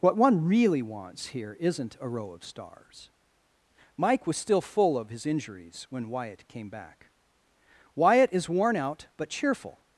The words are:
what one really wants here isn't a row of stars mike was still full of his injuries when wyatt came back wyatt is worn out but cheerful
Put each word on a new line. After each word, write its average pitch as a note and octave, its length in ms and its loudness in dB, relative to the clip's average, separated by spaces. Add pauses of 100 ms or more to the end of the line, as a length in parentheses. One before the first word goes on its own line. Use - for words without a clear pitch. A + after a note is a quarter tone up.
what F3+ 160 4
one A3 260 6
really F#3 380 4
wants G#2+ 460 -10
here G#2+ 320 -10
isn't E3 420 -2
a C3 80 -6
row A2 220 -6
of E2+ 120 -18
stars - 680 -18 (840)
mike A3 300 0
was D#3+ 100 -2
still G3+ 240 2
full E3+ 380 2
of A2 140 -6
his A#2 160 -8
injuries G2+ 640 -6
when A#2+ 200 -8
wyatt A#2 380 -10
came G#2+ 220 -14
back F#2+ 420 -18 (840)
wyatt A3+ 360 6
is F3+ 160 -2
worn G3 300 2
out C#3+ 300 -6 (100)
but D3+ 120 -6
cheerful - 500 -4 (180)